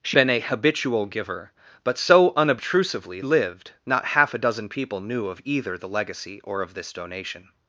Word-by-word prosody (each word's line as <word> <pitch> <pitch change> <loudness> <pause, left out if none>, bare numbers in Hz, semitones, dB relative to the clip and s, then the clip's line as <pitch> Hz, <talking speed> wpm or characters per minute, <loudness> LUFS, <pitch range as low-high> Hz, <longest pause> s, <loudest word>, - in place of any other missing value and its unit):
She - - 0
been 135 -2 +7
a 120 -2 +4
habitual 130 -6 0
giver, 100 - -8 0.3
but 125 0 -1
so 180 0 +7
unobtrusively 150 - +1
lived, 95 - 0
not - - 0
half 145 -1 +5
a - - -4
dozen 115 -3 -2
people 135 -8 -6
knew 120 +4 -5
of 95 - -9
either 140 -3 -3
the - - -12
legacy 100 -1 -6
or 100 -1 -4
of 90 0 -11
this - - -10
donation. 90 +1 -10
120 Hz, 180 wpm, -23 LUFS, 95-145 Hz, 0.3 s, been